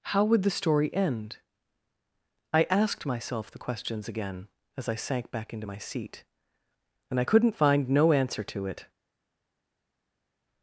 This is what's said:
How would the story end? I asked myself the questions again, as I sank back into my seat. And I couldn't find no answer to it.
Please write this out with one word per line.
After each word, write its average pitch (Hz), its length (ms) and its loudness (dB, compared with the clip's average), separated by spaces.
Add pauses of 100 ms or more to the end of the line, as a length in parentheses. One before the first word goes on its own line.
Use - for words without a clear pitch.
How 202 240 2
would 214 180 4
the 202 60 4
story 151 440 2
end? 120 440 -2 (1160)
I 160 160 4
asked 208 380 0
myself 117 460 -6
the - 60 -16
questions 110 500 -6
again, 98 400 -6 (280)
as 127 120 -6
I 113 80 -2
sank - 340 -6
back 110 240 -8
into 107 120 -8
my 98 140 -8
seat. - 460 -10 (880)
And 127 80 0
I 123 60 2
couldn't 220 320 4
find 143 340 4
no 151 240 6
answer 131 300 0
to 98 240 -4
it. - 180 -8 (1800)